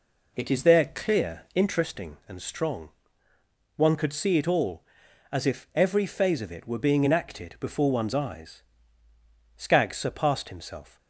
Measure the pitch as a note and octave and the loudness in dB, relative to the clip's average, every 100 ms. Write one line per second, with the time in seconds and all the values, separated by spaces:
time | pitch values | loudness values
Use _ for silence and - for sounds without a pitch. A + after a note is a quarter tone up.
0 | _ _ _ - A#2+ C3 E3 E3 D3 - | _ _ _ -8 -2 2 6 6 4 -4
1 | - G#3+ F2+ E2 - F3 F#3+ - D#3+ - | 0 0 0 -8 -4 0 2 0 -4 -6
2 | E2+ D2 - F2+ - - D#3+ G2+ D#2 _ | -12 -14 -16 -12 -12 -6 -4 -4 -10 _
3 | _ _ _ _ _ _ _ - D#3 D#3 | _ _ _ _ _ _ _ 2 2 2
4 | D3 - G3+ E3+ D#3 F3+ G#2+ E2+ _ _ | -2 -2 0 2 2 0 -2 -4 _ _
5 | _ _ _ C#3 C3+ B2 - - F3+ G3+ | _ _ _ -2 0 -2 -4 2 2 2
6 | G3 - F#3+ D3 G2 E2+ - A#2 C#3+ C#3+ | -2 0 0 0 -4 -10 -6 0 2 4
7 | C#3 D#3+ - - F2 - A#2+ - C#3+ B2+ | 4 2 -2 -12 -14 -10 -8 0 0 2
8 | A2 C3+ C3+ E2 D#2+ - _ _ _ _ | 0 -2 -4 -10 -16 -20 _ _ _ _
9 | _ _ _ _ _ _ - D#3 G#2+ - | _ _ _ _ _ _ 4 4 4 -4
10 | B2+ - D3+ C3+ - F2+ - D#2+ - _ | -8 -2 -2 -2 -6 -14 -12 -14 -16 _